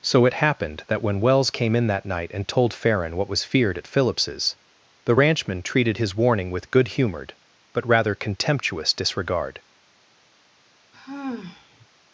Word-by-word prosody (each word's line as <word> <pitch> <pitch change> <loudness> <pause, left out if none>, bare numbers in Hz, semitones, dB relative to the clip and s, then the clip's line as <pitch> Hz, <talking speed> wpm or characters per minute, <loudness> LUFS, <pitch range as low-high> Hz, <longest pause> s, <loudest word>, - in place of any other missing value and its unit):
So 125 -3 +5
it 125 - +4
happened 140 - -1
that 110 0 -2
when 100 -2 -1
Wells 130 +2 +4
came 115 -2 0
in 120 0 +2
that 100 -1 -2
night 85 -3 -5
and 100 0 -6
told 120 -4 +1
Farron 90 -8 -1
what 100 +2 -3
was 100 - 0
feared 115 -10 +1
at - - -12
Phillips's, - - 0 0.5
the 120 - +3
ranchman 135 - +3
treated 115 +2 +1
his 110 -5 -2
warning 110 -6 +1
with 90 0 -8
good 130 -2 +4
humored 120 -10 -3 0.4
but - - -3
rather 115 -3 +3
contemptuous 125 +9 0
disregard. - - -3
110 Hz, 150 wpm, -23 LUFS, 100-125 Hz, 0.5 s, So